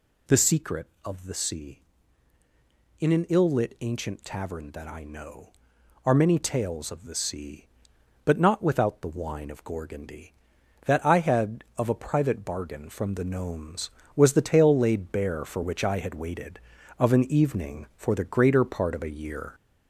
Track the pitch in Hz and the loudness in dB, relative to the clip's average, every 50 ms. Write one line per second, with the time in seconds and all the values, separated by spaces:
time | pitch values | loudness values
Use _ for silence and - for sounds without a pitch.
0 | _ _ _ _ _ - 139 123 - - 165 151 - - 87 78 76 _ _ _ | _ _ _ _ _ 2 4 4 4 2 2 0 -2 -4 -8 -8 -8 _ _ _
1 | _ 104 95 92 92 92 95 - - - 98 80 73 69 69 _ _ _ _ _ | _ -10 -10 -10 -10 -10 -8 -6 -6 -6 -6 -8 -10 -14 -16 _ _ _ _ _
2 | _ _ _ _ _ _ _ _ _ _ _ _ _ _ _ _ _ _ _ _ | _ _ _ _ _ _ _ _ _ _ _ _ _ _ _ _ _ _ _ _
3 | 160 151 165 165 170 - 165 180 185 170 143 123 117 - - _ 123 117 120 - | 0 2 2 2 2 2 2 2 4 4 2 0 0 -2 -4 _ -6 -6 -6 -4
4 | - 113 101 - - - - 98 95 92 90 80 78 73 73 78 80 78 80 80 | -6 -8 -10 -10 -12 -10 -8 -6 -6 -6 -8 -12 -12 -12 -14 -14 -14 -12 -12 -14
5 | 76 76 76 76 69 65 - - - _ _ _ _ _ _ _ _ _ _ _ | -14 -14 -14 -14 -14 -14 -16 -18 -20 _ _ _ _ _ _ _ _ _ _ _
6 | _ 131 131 143 156 175 175 156 - - - 131 107 90 82 78 76 - - 80 | _ 4 6 6 6 4 4 2 0 -2 -2 -2 -2 -2 -6 -8 -8 -12 -12 -14
7 | 101 82 82 - - - - 73 73 73 73 73 _ _ _ _ _ _ _ _ | -14 -10 -8 -6 -6 -6 -8 -8 -12 -14 -14 -16 _ _ _ _ _ _ _ _
8 | _ _ _ _ _ - 151 147 165 190 220 - 214 160 135 - 113 107 - _ | _ _ _ _ _ 0 2 4 4 2 2 2 -2 0 2 2 0 0 0 _
9 | - 85 78 87 82 78 76 73 76 71 73 - _ - 85 80 80 76 76 73 | -12 -10 -8 -8 -8 -8 -8 -10 -10 -12 -14 -14 _ -10 -8 -8 -8 -10 -12 -14
10 | 73 73 76 76 78 - _ _ _ _ _ _ _ _ _ _ - - 139 147 | -14 -14 -16 -18 -20 -20 _ _ _ _ _ _ _ _ _ _ 0 0 0 2
11 | - 147 165 180 156 160 127 117 110 104 113 127 - _ _ - 113 113 113 - | 4 4 4 4 4 2 2 2 0 -2 -6 -12 -16 _ _ -6 -2 -2 -2 -4
12 | - - - 147 143 135 110 104 101 - 90 92 90 78 73 73 73 78 - - | -4 -2 -2 0 0 0 -2 -4 -6 -8 -6 -6 -8 -8 -10 -14 -14 -16 -8 -6
13 | 107 101 98 95 90 90 92 92 92 90 85 80 78 80 80 - - - _ - | -4 -4 -4 -4 -4 -4 -4 -6 -6 -6 -8 -8 -12 -14 -12 -12 -12 -12 _ -20
14 | - _ _ 147 143 135 - 156 - - - 160 160 151 147 131 120 113 110 104 | -20 _ _ 6 6 6 6 2 2 4 6 6 8 8 6 6 4 2 2 0
15 | 92 87 - 101 98 95 82 78 73 - - 92 90 90 85 - - 101 98 98 | -2 -4 -2 -2 -2 0 -2 -4 -8 -6 -6 -6 -4 -4 -4 -2 -2 -2 -2 -2
16 | 82 95 85 78 82 82 87 87 - - - - - - - - - - - - | -4 -6 -8 -8 -8 -8 -8 -8 -10 -14 -16 -20 -20 -20 -20 -20 -20 -20 0 2
17 | 127 117 127 127 127 - 151 151 151 139 - 98 80 71 71 76 76 - _ _ | 4 6 6 4 4 4 4 4 4 4 2 -4 -6 -6 -10 -12 -14 -16 _ _
18 | - - 107 92 87 - - 123 123 135 135 135 123 127 - - 95 85 80 78 | -2 -2 0 0 -2 -2 2 4 6 6 6 4 2 2 0 -2 -2 -2 -2 -4
19 | 82 78 76 76 78 76 76 71 - - - _ _ _ _ _ _ | -6 -8 -8 -8 -10 -8 -8 -8 -10 -12 -16 _ _ _ _ _ _